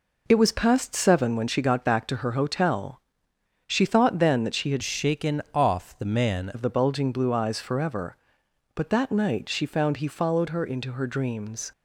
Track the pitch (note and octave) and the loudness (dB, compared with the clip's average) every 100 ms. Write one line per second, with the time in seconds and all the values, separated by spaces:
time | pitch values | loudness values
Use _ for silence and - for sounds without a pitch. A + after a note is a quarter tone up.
0 | _ _ _ A3 A3 - A#3 B3+ - - | _ _ _ 4 4 2 2 2 0 0
1 | - E3+ A#2+ A#2 A2+ - C3 B2 - A2+ | 4 4 4 0 -2 0 0 0 2 0
2 | - C3 B2+ B2 D3 - F3+ G#2+ G2 - | -2 -4 -2 -2 -2 0 0 0 -6 -14
3 | _ _ _ _ _ _ _ - F#3+ A3+ | _ _ _ _ _ _ _ 0 2 4
4 | B3 E3+ D#3+ B2+ A2+ - D3 C3+ - - | 4 4 4 4 0 -2 -2 -2 -4 -2
5 | C#3+ D3+ D#3 D3 - D3 B2+ F2 - - | -2 0 -2 -4 -4 2 2 2 -6 -8
6 | G2+ A2 A#2+ F#2 F#2+ A#2 A#2+ B2 C3 C3+ | -2 2 2 0 -4 -4 -2 2 0 2
7 | C3+ B2 B2+ A#2+ A2 A2 - B2+ D#3 A2 | -2 0 0 0 0 -4 -4 -4 -2 -4
8 | F2+ - _ _ _ _ _ - D#3 A3 | -8 -12 _ _ _ _ _ -8 0 0
9 | C4 G#3 G#3 A2+ - - D3 D#3 D3+ C#3+ | 0 0 0 -2 -4 -6 -2 0 0 0
10 | C#3+ - E3 E3 E3+ E3+ E3 B2+ C3 B2 | -6 -2 0 0 -2 -4 -4 -6 -6 -6
11 | B2+ C3+ B2+ A2+ G#2 A2+ - _ | -4 -2 -4 -4 -8 -10 -12 _